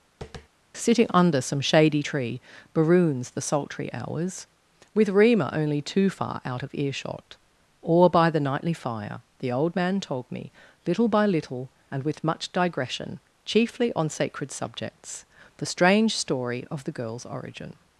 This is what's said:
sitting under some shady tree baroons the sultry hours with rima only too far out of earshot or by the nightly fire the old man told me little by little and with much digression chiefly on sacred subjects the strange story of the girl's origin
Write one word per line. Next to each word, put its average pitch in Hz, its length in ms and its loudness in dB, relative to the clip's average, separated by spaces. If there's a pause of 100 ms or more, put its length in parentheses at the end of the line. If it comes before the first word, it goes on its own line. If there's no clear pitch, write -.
(760)
sitting 233 380 2
under 175 260 6
some 139 220 -4
shady 156 420 4
tree 127 400 -6 (320)
baroons 160 600 2
the - 100 -8
sultry - 500 -4
hours 160 540 -8 (480)
with 208 160 4
rima 208 420 4
only 151 300 -2
too 196 260 0
far - 380 -6
out 123 160 -6
of - 100 -12
earshot - 640 -8 (460)
or 175 260 6
by 165 220 6
the 151 100 0
nightly 143 320 -2
fire 117 480 -6 (180)
the 127 120 -4
old 151 260 -2
man 185 240 -2
told 131 320 -8
me - 220 -12 (340)
little 214 220 2
by 208 180 2
little 139 440 -4 (200)
and 135 140 -6
with 151 180 -4
much - 300 -4
digression 170 680 -4 (260)
chiefly 233 520 0
on 156 120 0
sacred - 440 -6
subjects - 720 -12 (320)
the - 80 -8
strange 202 520 4
story 123 540 -4
of 143 140 -10
the 160 80 -8
girl's 120 320 -8
origin - 480 -12 (260)